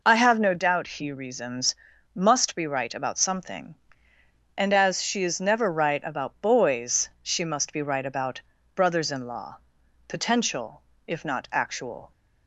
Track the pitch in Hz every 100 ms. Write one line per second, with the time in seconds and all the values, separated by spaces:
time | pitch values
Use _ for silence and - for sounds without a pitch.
0 | - 226 247 226 208 175 180 180 - -
1 | 147 135 131 127 120 123 127 - - _
2 | _ 170 196 247 - - 156 135 117 -
3 | 135 - - 190 - 92 67 - _ _
4 | _ _ _ _ _ - 196 196 190 185
5 | - 202 180 165 185 226 214 160 151 143
6 | 160 151 131 _ 202 247 170 120 123 -
7 | - _ - - 165 147 - 151 147 135
8 | 135 135 131 - _ _ _ - 180 170
9 | 151 135 120 117 - - _ _ _ _
10 | - 165 - 240 - 139 110 - _ _
11 | - 165 156 123 - 147 120 - 123 73
12 | 80 _ _ _